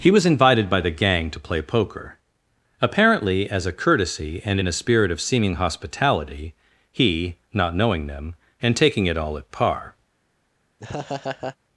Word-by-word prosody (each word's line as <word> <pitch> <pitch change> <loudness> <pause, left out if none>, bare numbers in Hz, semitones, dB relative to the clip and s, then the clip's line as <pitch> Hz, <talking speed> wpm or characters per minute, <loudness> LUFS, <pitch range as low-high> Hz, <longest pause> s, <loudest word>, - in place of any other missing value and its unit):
He 175 - +7
was 205 0 +6
invited 130 - +5
by 95 0 +1
the 90 - -1
gang 85 -1 +1
to 80 - -11
play 80 0 -4
poker 80 - -4 0.6
apparently 190 - +3
as 95 -2 -4
a 85 - -6
courtesy 80 +4 0
and 100 -2 -1
in 95 - 0
a 85 -1 -2
spirit 110 -6 +2
of 85 - -5
seeming 105 -8 0
hospitality, 80 -3 -3 0.3
he 85 +1 0 0.2
not 85 -1 -1
knowing 95 -7 0
them 70 +4 -12 0.3
and 120 -1 +2
taking 125 - +3
it 85 -1 -1
all 75 -1 -5
at - - -16
par. - - -3
90 Hz, 155 wpm, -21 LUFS, 80-110 Hz, 0.6 s, He